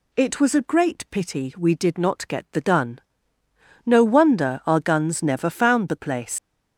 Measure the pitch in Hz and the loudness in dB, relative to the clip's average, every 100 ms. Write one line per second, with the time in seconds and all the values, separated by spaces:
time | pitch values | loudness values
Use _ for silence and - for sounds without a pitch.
0 | _ - 262 - 285 294 - 320 349 - | _ -2 -2 0 0 0 0 0 0 -4
1 | - 202 175 147 131 180 170 165 180 165 | -10 -8 -6 -6 -8 -2 0 2 -2 0
2 | 175 - - 143 - 156 165 175 120 123 | -2 -4 -8 -10 -6 -6 0 0 0 -10
3 | _ _ _ _ _ _ _ _ - 233 | _ _ _ _ _ _ _ _ 2 4
4 | 226 262 320 214 135 131 - 160 156 156 | 6 4 4 2 0 -4 0 0 2 0
5 | 156 165 156 131 170 - 240 240 190 156 | 0 -2 -2 -2 -4 0 0 0 -2 -6
6 | 156 123 113 - _ _ _ | -6 -8 -8 -14 _ _ _